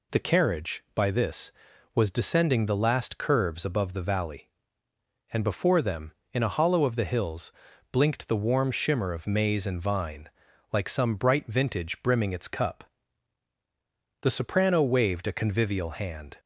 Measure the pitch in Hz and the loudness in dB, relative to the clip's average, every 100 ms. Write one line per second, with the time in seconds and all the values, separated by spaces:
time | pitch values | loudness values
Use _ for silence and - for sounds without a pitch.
0 | _ 113 - 175 139 80 80 - _ - | _ -2 2 2 2 0 -6 -12 _ 0
1 | 101 101 98 - - _ - - _ - | 0 2 0 -2 -8 _ -20 -20 _ 0
2 | 107 - - 165 165 120 104 101 113 127 | 2 2 2 2 2 2 2 2 2 2
3 | - - - 139 90 80 98 101 98 92 | -2 -8 0 2 2 -2 -4 -2 -2 -2
4 | 87 95 85 71 _ _ _ _ _ _ | -2 -2 -2 -8 _ _ _ _ _ _
5 | _ _ _ 113 104 - 180 180 110 82 | _ _ _ -2 -2 0 2 2 2 -4
6 | 78 _ _ 127 110 - 170 180 139 117 | -8 _ _ -2 0 2 2 4 2 0
7 | 95 123 90 82 - _ - - _ 120 | -2 0 -2 -6 -10 _ -20 -20 _ 2
8 | 151 - - 110 110 131 135 120 - 139 | 2 0 -2 0 2 2 0 -2 0 0
9 | 95 85 104 101 107 104 98 90 95 101 | 0 -2 0 2 2 0 -2 -2 0 -2
10 | 82 76 78 _ _ _ _ 107 95 - | -2 -8 -18 _ _ _ _ -2 0 0
11 | 120 104 127 143 127 113 135 90 85 - | 0 2 2 2 0 -2 -2 -2 -6 -4
12 | 123 123 101 90 - - 110 - - _ | 0 2 0 -2 -6 -2 -4 -4 -20 _
13 | _ _ _ _ _ _ _ _ _ _ | _ _ _ _ _ _ _ _ _ _
14 | _ _ 135 - 127 185 190 175 135 127 | _ _ -2 0 0 2 2 4 4 4
15 | 107 87 104 - 110 98 107 98 85 82 | 2 0 -4 -2 0 0 0 0 -4 -6
16 | 95 78 73 - | -8 -8 -14 -18